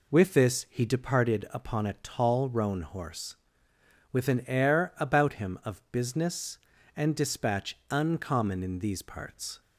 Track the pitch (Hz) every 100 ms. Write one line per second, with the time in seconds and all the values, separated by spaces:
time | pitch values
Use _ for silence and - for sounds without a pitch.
0 | _ 147 185 143 127 123 - - 113 127
1 | - 135 120 107 - - - 110 104 98
2 | - - 120 123 135 117 104 95 76 98
3 | 80 - - - _ _ _ _ _ _
4 | _ 127 127 123 123 127 135 156 180 -
5 | 139 147 147 - 98 92 113 95 _ 123
6 | 123 156 170 170 - - _ _ _ -
7 | 151 151 143 - 117 101 - - _ 143
8 | 160 165 - 131 107 92 92 92 104 92
9 | - - - - - - _